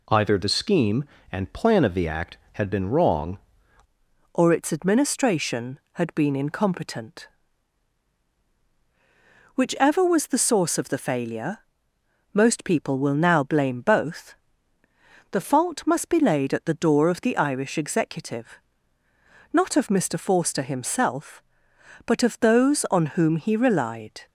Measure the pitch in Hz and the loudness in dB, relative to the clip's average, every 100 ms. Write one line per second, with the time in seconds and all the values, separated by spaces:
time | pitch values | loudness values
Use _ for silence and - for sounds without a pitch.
0 | _ 107 107 101 101 - - 190 107 113 | _ 2 2 0 0 -4 0 2 2 -2
1 | 143 - _ 95 95 - 226 214 117 87 | -6 -18 _ -8 -8 -2 2 4 2 0
2 | 80 78 85 - _ - 98 101 92 143 | -4 -6 -10 -14 _ -6 -4 -2 -2 0
3 | 160 80 78 92 _ _ _ _ _ _ | 2 0 -4 -12 _ _ _ _ _ _
4 | _ _ _ - 170 165 - 156 180 220 | _ _ _ 2 4 2 -2 -4 0 0
5 | 285 - 254 160 - 123 120 135 _ - | 0 0 -2 0 -4 -6 -8 -14 _ -6
6 | 170 - 147 135 143 - 208 175 156 127 | -4 0 0 0 -4 -2 -2 -2 -8 -12
7 | 110 - - _ _ _ _ _ _ _ | -12 -20 -20 _ _ _ _ _ _ _
8 | _ _ _ _ _ _ _ _ _ _ | _ _ _ _ _ _ _ _ _ _
9 | _ _ _ _ _ - 262 - 277 302 | _ _ _ _ _ -2 -2 4 2 4
10 | 359 339 - 247 - 214 165 - - 139 | 2 2 0 -2 2 2 2 -2 -4 -6
11 | - 127 117 113 127 214 _ _ _ _ | -4 -4 -4 -6 -8 -8 _ _ _ _
12 | _ _ _ 202 226 - - 165 - 135 | _ _ _ 2 4 2 -2 -2 0 -2
13 | 143 143 175 165 135 156 135 123 120 214 | 0 2 4 4 2 0 0 -2 2 2
14 | 165 - - - _ _ _ _ _ _ | 0 -10 -20 -20 _ _ _ _ _ _
15 | _ - _ 202 - 285 349 - - 330 | _ -20 _ -8 2 2 2 -4 -2 -2
16 | - 339 269 151 135 151 - 156 165 147 | 0 2 2 2 0 -2 -2 -2 2 4
17 | 160 180 247 214 147 131 135 - 151 220 | 2 0 -4 -2 -2 -4 -6 -6 -4 -4
18 | - - - 117 113 - _ _ _ _ | -4 -10 -12 -12 -12 -20 _ _ _ _
19 | _ _ _ - _ 311 370 302 - 196 | _ _ _ -20 _ 0 2 0 2 -2
20 | - 170 - 180 165 - 127 131 - - | 0 -6 0 0 0 -4 -6 -6 -6 -2
21 | 220 127 - - _ _ _ _ - - | -2 -2 -12 -20 _ _ _ _ -20 -20
22 | - 233 240 - 226 233 262 294 - 185 | -2 0 0 2 4 4 4 0 0 0
23 | 156 - 160 160 220 214 254 180 117 113 | 0 2 2 0 -2 0 2 0 -2 -8
24 | 110 - - | -14 -18 -20